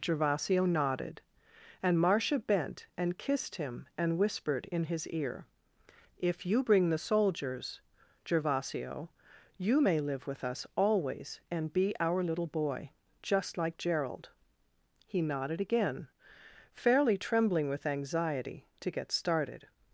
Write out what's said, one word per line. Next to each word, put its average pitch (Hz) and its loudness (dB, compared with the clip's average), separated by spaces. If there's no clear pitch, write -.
Gervasio 156 2
nodded, 143 0
and 175 4
Marcia 208 4
bent - -2
and 175 -2
kissed - -2
him 131 -6
and 165 2
whispered 170 0
in 170 0
his 160 -4
ear, 143 -4
'If 175 -4
you 226 2
bring 190 4
the 156 0
soldiers, 160 -2
Gervasio, 139 -2
you 233 2
may 175 4
live 143 -4
with 139 -6
us 127 -4
always 185 0
and 160 -4
be 190 0
our 175 0
little 165 -2
boy, 143 -4
just - 0
like 165 -2
Gerald.' 160 -2
He 185 -2
nodded 151 -2
again, 185 0
fairly 247 4
trembling 185 2
with 143 -4
anxiety 143 -2
to 180 -2
get 135 -6
started. 151 -2